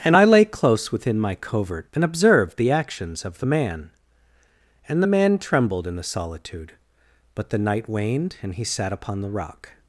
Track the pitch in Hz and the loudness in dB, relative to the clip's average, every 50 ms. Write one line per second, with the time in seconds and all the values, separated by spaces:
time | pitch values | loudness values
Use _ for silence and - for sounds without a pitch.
0 | - 165 165 185 208 220 220 214 214 214 - - - 131 113 110 - - - 104 | 2 6 6 6 8 8 8 6 6 4 2 0 2 2 2 2 0 -6 -6 -4
1 | - 127 110 110 107 101 92 - - - - 107 101 90 87 80 - _ - 147 | -2 -2 -2 0 -2 -2 -4 -6 -8 -4 -4 -4 -2 -4 -6 -10 -10 _ -2 -2
2 | 170 160 165 165 190 226 208 131 98 87 - - 117 123 143 160 156 - - - | -2 -2 0 2 4 6 6 6 4 0 -2 -2 0 2 2 0 -2 -6 -10 -10
3 | 95 85 82 - - 92 87 - - 127 147 160 139 101 82 78 76 78 _ _ | -10 -10 -8 -10 -10 -12 -10 -6 -2 -2 0 0 0 -2 -6 -8 -12 -16 _ _
4 | _ _ _ _ _ _ _ _ _ _ _ _ _ _ _ _ _ - 147 170 | _ _ _ _ _ _ _ _ _ _ _ _ _ _ _ _ _ -4 0 0
5 | 190 196 202 196 196 202 202 196 - - - 139 123 104 95 90 85 90 87 87 | 2 2 2 2 4 2 2 0 -2 0 0 2 2 2 -2 -4 -6 -6 -8 -8
6 | 85 - - 98 85 82 82 80 _ - - 82 80 80 - _ _ _ _ _ | -8 -8 -6 -6 -6 -6 -10 -12 _ -14 -14 -14 -14 -16 -20 _ _ _ _ _
7 | _ _ _ _ _ _ _ - 107 _ - 104 104 104 104 110 110 - 110 104 | _ _ _ _ _ _ _ -10 -6 _ -4 -2 0 0 -2 -2 -4 -4 -4 -2
8 | 104 107 123 139 170 185 - - - 98 87 113 113 - - - 101 95 101 - | -2 -2 -2 -2 -4 -4 -8 -8 -10 -10 -8 -6 -6 -6 -4 -4 -4 -4 -6 -8
9 | - - 101 98 101 101 101 104 87 - - _ - - - _ _ | -8 -8 -6 -6 -6 -6 -6 -6 -8 -8 -14 _ -20 -20 -20 _ _